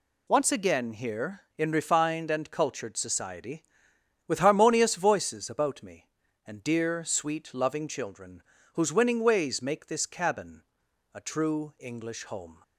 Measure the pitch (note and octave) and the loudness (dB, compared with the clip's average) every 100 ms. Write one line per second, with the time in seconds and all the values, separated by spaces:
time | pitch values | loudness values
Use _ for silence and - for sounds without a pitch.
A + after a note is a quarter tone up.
0 | _ _ _ A#3+ C#4 C4+ F#3 C#3+ A#2+ G#2+ | _ _ _ 2 4 0 0 0 -2 -6
1 | A#2+ G#2+ D3 G3 _ - D#3 D#3 - E3 | -6 -4 -6 -8 _ -4 0 0 4 2
2 | D#3+ D#3+ D#3+ D#3 D3+ - D3 - A#2 - | 4 -2 -4 -4 -4 0 0 -2 -10 -8
3 | A#2 - G2 F2+ G2 D#3+ _ _ _ _ | -4 -4 -6 -10 -12 -12 _ _ _ _
4 | _ _ - E3 F#3 G3+ A3+ A#3 A3+ - | _ _ -4 4 6 8 8 8 2 4
5 | G3 G3+ - G#2+ - A2+ D3+ - G2 E2 | 4 4 0 -8 -10 -2 -2 -2 -16 -20
6 | _ _ _ _ - G#2+ D3 E3 E3 E3+ | _ _ _ _ -16 -8 0 0 0 -2
7 | D#3+ - D3+ D3+ - B2+ B2+ D3+ D3+ - | -2 -4 -2 -8 -8 0 0 0 -6 -6
8 | G#2+ F#2 F#2 F2+ _ _ _ - D#3+ E3+ | -8 -10 -18 -18 _ _ _ -2 2 2
9 | A#3+ A#3 A3+ G#3+ D3 - B2+ D#3 - D#3 | 2 2 4 2 0 -4 -4 -6 -8 -6
10 | - - E3+ A2+ F2 E2 _ _ _ _ | -6 -2 -2 -2 -10 -18 _ _ _ _
11 | _ G#2+ - D#3 D#3 D3+ D3+ _ B2+ A#2+ | _ -14 -8 -2 0 -2 -6 _ -12 -10
12 | A2+ A2+ - G#2+ E2+ E2 _ | -10 -10 -10 -10 -10 -20 _